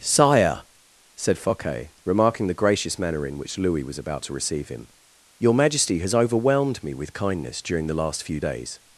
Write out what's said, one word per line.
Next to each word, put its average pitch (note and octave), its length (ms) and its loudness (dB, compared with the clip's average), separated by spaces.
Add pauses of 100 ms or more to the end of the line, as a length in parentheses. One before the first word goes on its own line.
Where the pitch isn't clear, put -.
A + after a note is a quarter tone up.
"Sire," C3 600 4 (520)
said - 220 0
Fouquet, D2 540 -4 (140)
remarking G#2+ 420 2
the F2+ 80 -2
gracious G2+ 420 0
manner E2 260 -2
in C#2 140 -6
which - 220 -8
Louis F2 240 0
was C#2 160 -10
about C#2+ 240 -6
to - 100 -10
receive C#2+ 360 -4
him, A#1 200 -12 (500)
"your A#2 140 6
majesty C#3+ 460 2
has F#2 160 -2
overwhelmed A#2+ 680 2
me D2 120 -6
with C#2+ 180 -10
kindness F2+ 480 -4
during E2 240 -2
the D#2+ 80 -2
last D#2+ 300 -2
few D2+ 180 -4
days. B1+ 400 -6 (180)